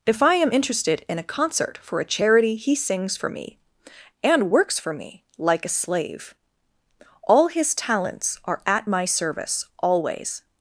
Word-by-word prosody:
If 225 +4 +3
I 315 +4 +7
am 325 -7 +3
interested 245 - 0
in 170 - -4
a 165 - -7
concert 315 - -2
for - - -5
a - - -2
charity 220 +1 +4
he 235 +6 -1
sings 190 -8 -2
for - - -4
me, - - -12 0.6
and 310 - +3
works 400 +2 +3
for 160 - -6
me 190 +5 -14 0.2
like 165 +1 +1
a 180 - -2
slave. 175 -2 -3 0.9
All 315 +3 +7
his 325 -2 +1
talents - - -2
are - - -4
at - - +1
my 185 -2 -1
service 175 -4 -1
always. 180 -3 -2
210 Hz, 165 wpm, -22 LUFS, 180-285 Hz, 0.9 s, I